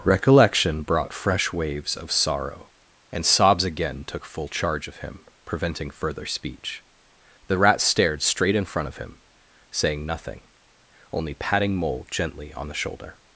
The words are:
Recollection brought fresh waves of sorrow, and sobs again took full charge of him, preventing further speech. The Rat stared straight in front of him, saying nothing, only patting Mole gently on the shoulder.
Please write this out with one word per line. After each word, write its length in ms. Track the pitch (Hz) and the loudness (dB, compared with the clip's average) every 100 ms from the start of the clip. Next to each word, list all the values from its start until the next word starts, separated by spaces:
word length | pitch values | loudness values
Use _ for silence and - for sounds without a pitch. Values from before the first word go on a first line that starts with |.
Recollection 760 | 95 95 - 135 110 - 87 78 | 4 4 8 8 8 4 0 0
brought 320 | 76 82 78 | 0 0 0
fresh 400 | - - 92 - | -2 0 0 0
waves 420 | 87 80 73 73 | -2 -2 -4 -6
of 160 | - 87 | -8 -4
sorrow, 580 | - - 71 67 - - _ _ _ _ | -2 0 -2 -4 -10 -20 _ _ _ _
and 120 | 87 | -4
sobs 400 | 85 - 98 95 | 0 6 6 6
again 400 | 90 80 80 69 | 0 -2 -4 -4
took 200 | 71 76 | -8 -10
full 220 | - - 73 | -10 -8 -6
charge 400 | - 90 76 - | -4 -2 -2 -6
of 100 | - | -10
him, 220 | 71 69 - _ | -12 -12 -20 _
preventing 460 | - 82 85 80 73 | -8 -4 -2 -4 -10
further 340 | - 80 71 | -4 -6 -4
speech. 580 | - - 73 - - - _ _ _ _ _ - | -8 -6 -8 -8 -12 -12 _ _ _ _ _ -20
The 140 | - 92 | -2 6
Rat 200 | 101 - | 6 6
stared 440 | - - 87 78 | 2 4 2 2
straight 320 | - - 92 | -2 2 2
in 100 | 104 | 2
front 220 | 92 85 73 | 0 -4 -6
of 100 | - | -8
him, 220 | - - _ _ _ _ _ | -14 -14 _ _ _ _ _
saying 340 | - 80 76 | -2 0 -2
nothing, 380 | 76 85 - - - _ _ _ _ _ - | -4 -6 -8 -12 -20 _ _ _ _ _ -8
only 220 | - 80 | -6 -4
patting 400 | 73 - 101 101 | -6 -2 0 2
Mole 320 | 95 80 65 - | 0 -2 -4 -6
gently 420 | - 82 71 73 | -4 -4 -6 -12
on 140 | 58 76 | -10 -8
the 60 | |
shoulder. 460 | - - - - - _ | -6 -6 -8 -14 -18 _